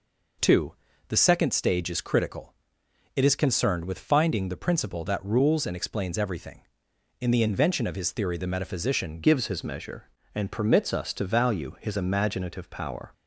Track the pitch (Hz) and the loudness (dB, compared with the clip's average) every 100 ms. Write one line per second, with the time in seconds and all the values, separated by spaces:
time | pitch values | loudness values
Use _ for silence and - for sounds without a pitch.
0 | _ _ _ _ - 117 76 - _ _ | _ _ _ _ 4 4 2 -10 _ _
1 | _ 110 - 170 143 - 113 90 87 85 | _ 2 4 4 2 0 2 2 0 -6
2 | - 127 82 - - _ _ _ _ _ | 0 0 0 -6 -12 _ _ _ _ _
3 | _ - 135 - 143 - 110 87 87 92 | _ 0 2 4 0 2 0 0 -4 -8
4 | - 147 165 117 95 90 - 175 95 85 | 2 2 2 0 -2 -2 -2 -2 -2 -6
5 | 85 98 98 117 143 160 110 90 - 110 | -4 -4 0 2 4 2 -2 -4 -4 -2
6 | 92 107 101 87 - 65 _ _ _ _ | -2 -2 -2 -4 -8 -16 _ _ _ _
7 | _ _ 123 120 110 98 160 - 101 85 | _ _ 2 4 4 2 2 2 -2 -2
8 | 85 - 95 87 90 92 95 90 101 139 | -4 -2 -2 0 -2 -2 -4 -4 -2 -2
9 | 82 80 151 143 - 92 76 67 - - | -4 0 4 4 0 -6 -6 -8 -8 -12
10 | - _ _ 107 101 - 107 170 - 104 | -14 _ _ -4 -4 -2 2 2 2 -4
11 | - - 95 113 123 98 67 - 113 98 | -4 -6 0 2 2 0 -4 -6 -4 -2
12 | 90 98 104 95 90 - - - 76 62 | 0 2 0 0 -4 -6 -12 -8 -6 -6
13 | - _ | -10 _